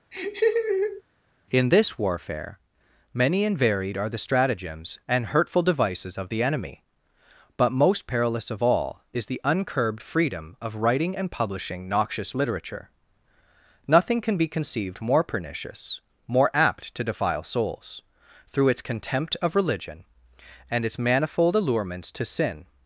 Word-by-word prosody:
In 130 -1 +4
this 210 - +5
warfare, 85 -6 -5 0.5
many 135 +11 +2
and 210 -2 0
varied 100 -6 +1
are 105 +2 -2
the 115 - -5
stratagems 95 -12 0
and 125 -2 +1
hurtful 170 +3 +2
devices 95 - +1
of 95 -1 -7
the 115 +1 -1
enemy; 140 +4 -3 0.7
but 125 0 +4
most 145 +10 +3
perilous 120 -1 -1
of 110 - -7
all 120 +1 +1
is 120 -3 -2
the 130 +4 -6
uncurbed 125 - -1
freedom 120 - -2
of 115 -1 -7
writing 130 - +1
and 190 -2 -4
publishing 95 -4 -5
noxious 100 +2 0
literature. - - -4 1.0
Nothing 185 - +5
can 220 -2 -1
be 165 -1 +1
conceived 115 - 0
more 125 +8 +3
pernicious, 85 - -6 0.3
more - - +4
apt - - +2
to - - -4
defile - - -2
souls, - - -4 0.5
through 135 -1 +3
its 125 -2 +3
contempt 130 +5 -3
of 170 -1 -1
religion, 195 -5 -1 0.7
and 120 -1 -1
its 115 - 0
manifold 155 - +2
allurements 105 - 0
to - - -3
sin. - - +4
125 Hz, 135 wpm, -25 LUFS, 105-160 Hz, 1.0 s, this